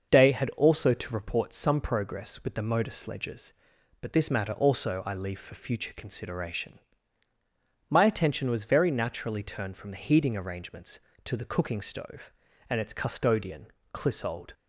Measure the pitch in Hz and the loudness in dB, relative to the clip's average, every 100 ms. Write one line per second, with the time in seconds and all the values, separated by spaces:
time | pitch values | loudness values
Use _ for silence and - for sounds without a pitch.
0 | _ 139 135 131 135 - 156 156 147 117 | _ 8 8 6 -4 4 6 6 4 2
1 | - 113 - 117 98 - 156 147 - 110 | 0 -4 0 -2 -2 -2 0 0 0 -2
2 | 101 95 98 - - - 107 117 113 - | -2 -8 -10 -8 -8 -6 -2 0 -2 -6
3 | - - - - - _ _ _ _ _ | -8 -8 -10 -10 -14 _ _ _ _ _
4 | - 160 156 127 104 - 143 131 - 92 | 0 2 2 0 -2 2 2 4 -2 -4
5 | 101 95 95 95 - - - 117 - - | -4 -4 -6 -6 -10 -14 -6 -4 -4 -10
6 | 104 - 101 90 85 - - - _ _ | -8 -8 -6 -6 -6 -8 -10 -14 _ _
7 | _ _ _ _ _ _ _ _ _ 156 | _ _ _ _ _ _ _ _ _ 4
8 | 208 214 160 - 127 117 104 143 180 127 | 4 4 0 2 -2 -2 2 4 4 0
9 | 117 - 117 107 101 - 95 92 101 95 | -2 -4 -6 -6 -6 -8 -8 -8 -12 -12
10 | - 151 143 104 92 87 87 - - - | 4 4 4 -2 -6 -8 -10 -14 -14 -14
11 | _ _ - 113 123 - - 107 - - | _ _ -6 -6 0 0 0 -4 -4 -8
12 | - 117 - _ _ _ _ 117 107 - | -10 -14 -18 _ _ _ _ -2 -2 -4
13 | - - 127 110 95 76 - _ _ - | -4 2 2 2 0 -12 -16 _ _ -2
14 | 143 - 95 87 - - | -2 0 -4 -6 -12 -20